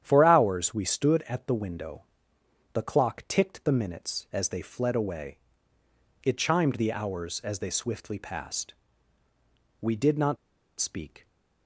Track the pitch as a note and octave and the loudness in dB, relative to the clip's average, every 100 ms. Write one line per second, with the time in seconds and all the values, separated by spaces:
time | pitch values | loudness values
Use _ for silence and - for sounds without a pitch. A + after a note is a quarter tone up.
0 | - C#3+ D#3+ E3 G#2+ F#2 F2 A2+ F#2 - | 6 6 8 8 6 0 -2 -2 -4 0
1 | C#3+ D#3+ - A#2+ - A#2 G2 E2+ D#2+ D2+ | 2 2 0 -8 -2 -2 -2 -6 -8 -12
2 | _ _ _ _ _ _ _ A2+ - D3+ | _ _ _ _ _ _ _ -6 0 2
3 | A#2+ - - - F#3+ - - C3 G2 E2+ | 2 -2 -2 0 0 -2 0 0 -2 -6
4 | - - - G2 G2+ F#2 - - B2 A#2+ | -10 -10 -6 -6 -4 -6 -8 -4 -2 0
5 | G#2 E2 C#2+ - _ _ _ _ _ _ | -2 -6 -10 -14 _ _ _ _ _ _
6 | _ _ C3+ B2+ - E3+ D#3 A2 A2 G#2 | _ _ -4 -2 0 2 2 2 -2 -2
7 | G#2 F2+ E2+ - G#2 G2+ F#2+ - B2 G#2+ | -6 -6 -8 -8 -6 -6 -4 -4 -4 -6
8 | - G2+ - E2+ - - - _ _ _ | -8 -10 -6 -10 -6 -10 -10 _ _ _
9 | _ _ _ _ _ _ _ _ A2 A2 | _ _ _ _ _ _ _ _ -4 2
10 | C#3+ D3 C#3+ D3 _ _ _ - - - | 2 2 0 -2 _ _ _ -10 -8 -8
11 | D2+ - _ _ _ _ | -12 -16 _ _ _ _